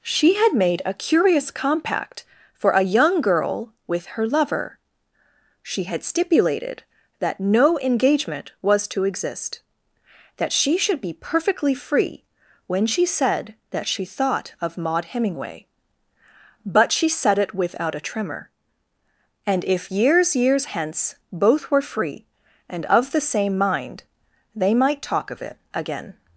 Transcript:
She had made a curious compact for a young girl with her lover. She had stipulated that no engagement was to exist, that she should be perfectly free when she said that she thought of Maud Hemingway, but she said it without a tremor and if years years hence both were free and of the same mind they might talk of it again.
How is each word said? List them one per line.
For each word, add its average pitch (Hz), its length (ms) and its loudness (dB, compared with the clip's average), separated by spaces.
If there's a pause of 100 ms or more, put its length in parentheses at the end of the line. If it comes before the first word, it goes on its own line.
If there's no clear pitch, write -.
She - 340 4
had 415 180 4
made 180 300 2
a 196 120 -4
curious 330 560 2
compact - 720 -4 (280)
for - 180 2
a 196 100 4
young 262 400 4
girl 190 500 0 (160)
with 170 200 -4
her 220 200 -4
lover. 269 520 -2 (840)
She - 220 -6
had 170 200 -6
stipulated 262 800 0 (360)
that 175 220 -4
no 233 400 4
engagement 254 840 0
was 202 260 2
to 190 160 -2
exist, - 560 -6 (760)
that - 160 -2
she 311 260 0
should 370 240 -2
be 170 120 -6
perfectly - 600 0
free - 500 -2 (440)
when 196 180 0
she 349 200 2
said 202 500 -2 (160)
that - 160 -4
she - 160 -4
thought 233 560 -4
of 170 180 -4
Maud 165 280 -2
Hemingway, 151 600 -6 (1000)
but 202 280 4
she - 160 0
said 202 300 2
it 202 160 0
without 175 400 -2
a 151 60 -6
tremor 175 500 -8 (960)
and 190 180 0
if 185 260 -2
years 285 460 2
years 262 300 2 (100)
hence 160 380 -6 (180)
both 202 380 2
were 277 100 4
free - 460 -6 (420)
and 170 180 -6
of 247 260 4
the 311 100 2
same 202 340 0
mind 170 480 -2 (500)
they 208 200 2
might 269 260 2
talk - 300 -4
of 120 100 -10
it - 160 -10 (160)
again. 156 460 -8 (180)